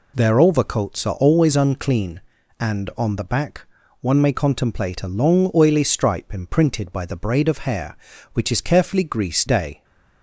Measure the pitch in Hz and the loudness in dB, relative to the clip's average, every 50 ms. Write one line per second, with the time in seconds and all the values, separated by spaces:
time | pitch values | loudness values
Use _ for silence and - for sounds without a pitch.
0 | _ _ - 123 113 110 110 123 160 185 165 131 107 - - 117 101 - - - | _ _ -2 0 2 2 4 4 4 4 4 0 -2 -2 -4 -4 -4 -4 -4 -4
1 | - 107 87 - 135 143 160 170 165 156 127 143 139 139 135 - - - 131 113 | -4 -4 -2 2 4 4 4 4 4 4 4 2 2 0 0 -2 -2 0 0 0
2 | 98 90 82 87 - _ _ _ _ _ _ _ 120 110 104 101 98 95 - - | -2 -4 -8 -14 -18 _ _ _ _ _ _ _ -6 -4 -4 -4 -6 -8 -6 -4
3 | 120 107 101 95 98 - 120 135 147 - _ - - _ _ _ _ _ _ _ | -4 -4 -2 -4 -4 -4 -4 -4 -4 -6 _ -20 -20 _ _ _ _ _ _ _
4 | - 123 135 143 147 143 135 - - 143 131 - 127 117 - - 104 92 90 - | -2 0 2 4 2 2 0 0 0 0 0 0 -2 -4 -2 -4 -6 -4 -6 -8
5 | - 92 92 104 131 160 175 185 185 185 - 170 156 156 151 151 143 - - - | -8 -6 -4 0 2 4 4 4 2 2 4 4 4 4 4 2 2 0 0 2
6 | - 117 92 82 - _ - 92 87 - - 160 160 139 - - 85 85 - 95 | 0 0 0 -2 -8 _ -10 -10 -8 -2 0 2 2 2 0 -4 -8 -8 -6 -8
7 | 90 82 95 87 - 107 120 143 151 156 147 - - 139 113 90 76 - - - | -8 -8 -8 -6 -4 -2 0 0 0 0 -2 -2 -4 -6 -4 -4 -6 -10 -14 -20
8 | - - - - - _ - - 110 - 120 - - - 170 180 170 - - 190 | -20 -20 -20 -20 -20 _ -6 -4 -2 2 0 0 2 4 2 4 2 2 -2 -4
9 | 180 151 - 113 101 85 - - - - - 101 82 73 73 _ _ _ _ _ | -2 -2 -4 -4 -4 -2 -2 -2 0 0 0 0 0 -4 -12 _ _ _ _ _
10 | _ _ _ _ | _ _ _ _